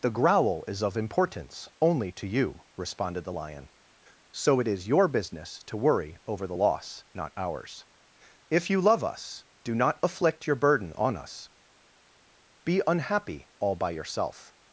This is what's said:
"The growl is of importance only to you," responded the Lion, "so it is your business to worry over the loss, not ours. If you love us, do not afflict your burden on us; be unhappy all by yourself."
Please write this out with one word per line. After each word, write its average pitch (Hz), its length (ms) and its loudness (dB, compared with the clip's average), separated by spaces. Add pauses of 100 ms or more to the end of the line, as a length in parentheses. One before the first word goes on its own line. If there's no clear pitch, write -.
"The 127 80 2
growl 120 580 2
is 98 140 -6
of 101 160 0
importance 110 720 -2 (100)
only 147 340 2
to - 120 -10
you," 101 380 0 (120)
responded 90 480 -4
the 90 80 -8
Lion, 76 440 -10 (580)
"so 135 300 2
it 113 80 2
is 95 180 -2
your 165 220 4
business 92 560 -6
to - 100 -10
worry 104 500 0
over 98 220 -4
the 87 80 -6
loss, 90 520 0 (100)
not 82 200 -6
ours. 87 520 -8 (640)
If 170 180 0
you 190 140 2
love 202 200 6
us, - 440 -8 (180)
do 117 100 -2
not 127 280 2
afflict 175 440 0
your 147 100 2
burden 123 420 4
on 113 180 2
us; - 320 -14 (1160)
be 180 240 2
unhappy 160 640 -2 (100)
all 101 160 0
by 87 160 -2
yourself." - 600 -6 (200)